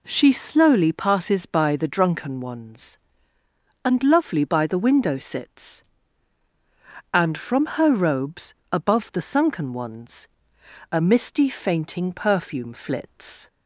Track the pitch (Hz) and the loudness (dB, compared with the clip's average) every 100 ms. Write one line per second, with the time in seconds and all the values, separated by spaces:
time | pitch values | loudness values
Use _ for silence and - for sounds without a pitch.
0 | - - 285 254 - 302 320 233 160 - | -6 4 4 4 0 4 6 6 4 0
1 | 202 202 175 196 - 165 156 147 151 - | 0 0 0 -2 0 0 0 0 -2 2
2 | 185 165 143 131 127 120 113 110 - - | 0 0 -6 -8 -8 -10 -14 -14 -16 -16
3 | _ _ _ _ _ _ _ _ 254 247 | _ _ _ _ _ _ _ _ -2 2
4 | 269 330 - 156 147 160 160 180 233 277 | 4 4 2 -2 2 2 2 0 4 2
5 | 196 135 - 127 - - - - _ _ | 2 -4 -6 -8 -10 -18 -18 -18 _ _
6 | _ _ _ _ _ _ _ _ - - | _ _ _ _ _ _ _ _ -20 -20
7 | _ 180 165 151 - 254 302 - 311 233 | _ 0 2 -2 -2 -2 0 2 2 4
8 | 175 135 139 - - _ _ 175 - 226 | 2 0 -4 -10 -18 _ _ -2 0 0
9 | - 180 - 277 311 - 139 123 120 113 | -2 -8 -2 0 0 -2 -6 -6 -8 -10
10 | 117 - - _ _ _ - - - 165 | -16 -18 -18 _ _ _ -20 -20 -4 0
11 | 170 247 - - 277 - - 165 156 - | 4 2 2 0 0 0 -2 -2 -2 -6
12 | 180 180 214 190 - 135 117 117 - 135 | -6 -2 0 0 -2 -8 -8 -12 -6 -6
13 | - _ - - - _ | -6 _ -16 -16 -20 _